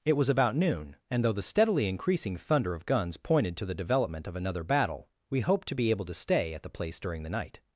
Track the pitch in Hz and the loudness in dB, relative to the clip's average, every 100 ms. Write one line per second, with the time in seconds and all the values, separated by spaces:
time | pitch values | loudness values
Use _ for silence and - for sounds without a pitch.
0 | - 143 135 131 120 127 185 85 73 - | 2 2 4 4 4 4 0 0 -6 -14
1 | _ 123 113 101 - - 220 175 101 95 | _ 0 2 0 0 4 4 4 0 0
2 | - 185 104 87 - 151 95 82 - 127 | 0 0 0 -4 0 0 2 -4 0 0
3 | 87 - - 160 98 87 95 90 90 131 | 0 -6 2 2 2 -2 -6 -4 0 0
4 | 104 80 80 90 92 87 82 143 104 69 | 0 -4 -6 -4 -2 -4 0 0 0 -4
5 | - _ _ 135 113 196 - 135 117 104 | -12 _ _ -2 0 0 -2 -2 0 0
6 | 90 87 - 175 82 80 80 - 85 - | -2 -6 0 0 0 -6 -10 -6 -6 -4
7 | 92 82 80 98 87 - _ | -6 -6 -4 -6 -6 -14 _